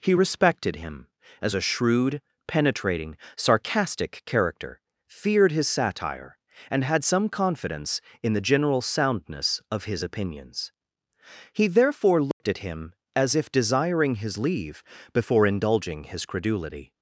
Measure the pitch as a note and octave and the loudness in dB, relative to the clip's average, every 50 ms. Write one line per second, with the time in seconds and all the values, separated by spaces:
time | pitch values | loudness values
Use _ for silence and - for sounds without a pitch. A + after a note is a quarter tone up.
0 | - F#3+ F#3 F3 F#3+ - - _ F#3+ F3 E3 _ - G2 - - D#2+ E2 D2+ C2+ | 4 4 4 4 4 2 2 _ 2 2 2 _ -4 -6 -6 -4 -10 -10 -12 -12
1 | C2 _ _ _ _ - - _ - G#2+ G2 F#2+ - - - - B2+ A#2 A#2 B2 | -16 _ _ _ _ -20 -12 _ -4 -2 -2 -2 -2 -2 -2 0 2 2 4 4
2 | B2 C3+ C#3+ D3 _ _ _ _ _ - - D#3 D3 C#3+ B2 - - G2 F2 D#2+ | 2 0 -2 -6 _ _ _ _ _ -2 0 2 2 2 0 0 -2 -2 -2 -2
3 | D#2+ D#2 D#2+ _ - - - - - - A2+ A2 _ - - A3 G3 - - - | -4 -8 -12 _ -20 -20 -12 -2 4 4 4 4 _ -2 -2 -2 -2 -2 -2 -4
4 | A2+ - - - _ - - A#2 F#2+ E2+ - _ - B1+ B1 _ _ _ _ _ | -4 -6 -6 -16 _ -2 0 2 2 0 -2 _ -14 -14 -14 _ _ _ _ _
5 | _ _ - - - G#3 G#3 G#3 G3 F3+ D3+ D#3+ C#3+ - - D3+ B2+ G#2 - - | _ _ -20 -4 -2 2 4 6 4 4 4 0 0 0 0 0 0 -2 -2 -4
6 | - D2+ C#2 B1+ C2 C2 - _ _ _ _ - - - - C#3 C3 C3 D#3+ D#3+ | -8 -8 -8 -8 -14 -18 -20 _ _ _ _ -20 -10 -4 -2 -2 0 0 0 0
7 | C#3 - F3+ F#3+ G#3+ G#3+ - - G3 F#3 E3 - - E2 D#2+ D2 D2+ - - - | 0 0 0 0 0 -2 -2 -2 -2 -2 -2 -4 -6 -8 -8 -8 -6 -8 -8 -8
8 | _ - - _ - A#2 G#2+ G#2 G2 A2 C#3 C#3+ D3 D3 C#3 B2+ - - - D#3+ | _ -14 -16 _ -2 0 0 0 2 2 2 2 4 2 0 0 -2 -4 -2 0
9 | C#3+ C3+ B2 G2 - - D#2 C#2+ C#2 - - - _ _ A2 G#2 - G#2+ G2+ D#2+ | 0 0 0 -4 -6 -10 -10 -6 -4 -4 -4 -4 _ _ -6 -6 -4 -6 -6 -6
10 | F2 E2+ - A2+ G2+ F2+ D#2 D2 C2 B1 B1 - - - _ _ _ _ _ _ | -6 -6 -6 -6 -6 -6 -8 -10 -16 -12 -12 -12 -12 -12 _ _ _ _ _ _
11 | _ _ _ _ _ - - - - _ _ - G#3+ G3 E3+ A3+ B3 C#4 D4 - | _ _ _ _ _ -20 -20 -20 -20 _ _ 0 0 4 4 4 4 4 2 2
12 | - G3 F3 E3 C#3+ C#3 - _ _ G#2+ F#2 - - F#2 E2 D#2+ D#2+ E2+ _ _ | 4 4 4 4 2 0 -4 _ _ -4 -4 -4 -6 -8 -8 -8 -10 -12 _ _
13 | _ _ _ C3 C3+ B2+ B2+ D#3 D3 - - C3 A#2 G#2 B2+ C3 D#3 F3 F3 D#3+ | _ _ _ 0 0 2 2 0 -2 0 0 0 0 2 0 0 0 0 0 0
14 | D3+ C#3 B2 G2+ A2 G#2+ F2 G2 A#2 D#3+ F#3 B2 E2 D2+ D2 - _ - - - | 0 0 0 -4 -6 -6 -6 -4 -2 -2 -2 -4 -6 -10 -12 -16 _ -20 -20 -20
15 | - - _ A#2+ A2 - B2 A2 G#2 G2+ G2+ G2 G#2 G#2+ A2+ G#2+ - F2+ D#2+ D2+ | -20 -2 _ -2 2 4 6 6 6 6 4 2 2 2 2 2 0 -4 -8 -8
16 | D2+ - - F2 - - - F#2 E2+ A2 A2 G2 D#2+ D2+ D2+ D2 C#2 _ _ _ | -10 -10 -10 -10 -8 -6 -6 -4 -2 -2 -2 -2 -4 -8 -10 -12 -16 _ _ _